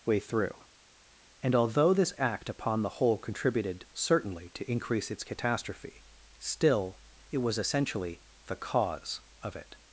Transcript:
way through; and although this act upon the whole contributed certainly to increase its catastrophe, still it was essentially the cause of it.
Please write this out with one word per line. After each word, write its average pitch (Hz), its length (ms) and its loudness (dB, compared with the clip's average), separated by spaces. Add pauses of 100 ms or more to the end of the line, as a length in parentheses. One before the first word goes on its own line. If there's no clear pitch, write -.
way 107 140 4
through; 107 360 -2 (840)
and 127 140 2
although 123 380 6
this 190 240 2
act 117 320 -2
upon 110 340 -2
the 101 60 0
whole 117 280 4
contributed 104 760 -2
certainly 90 580 0
to - 200 -8
increase 113 400 -2
its 110 120 -8
catastrophe, - 840 -6 (320)
still 107 640 2 (320)
it 147 80 -2
was 117 200 0
essentially 101 600 -2 (260)
the 92 80 -4
cause - 680 -2 (220)
of 101 120 -6
it. - 220 -14 (160)